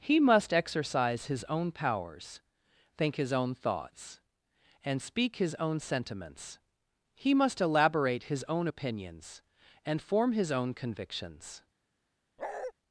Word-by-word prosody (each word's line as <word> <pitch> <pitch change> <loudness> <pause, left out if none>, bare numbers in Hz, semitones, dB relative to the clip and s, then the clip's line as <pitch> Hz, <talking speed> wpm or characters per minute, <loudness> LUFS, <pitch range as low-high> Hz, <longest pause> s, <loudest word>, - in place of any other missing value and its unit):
He 300 +3 +6
must 230 - +7
exercise 145 -8 +1
his 135 -7 -3
own 165 +7 -2
powers, - - -4 0.6
think 150 -4 0
his 140 -4 -1
own 125 -1 +1
thoughts, 125 - -6 0.6
and 135 -1 -1
speak 235 - -1
his 180 -6 0
own 160 0 -1
sentiments. 115 - -6 0.6
He 275 +1 +3
must 270 -6 +3
elaborate 155 -6 +4
his 140 -4 -4
own 165 +2 -1
opinions, 105 - -7 0.4
and 155 +1 -1
form 225 +9 +2
his 200 -9 0
own 125 -1 0
convictions. 120 -2 -9
150 Hz, 120 wpm, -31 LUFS, 125-175 Hz, 0.6 s, must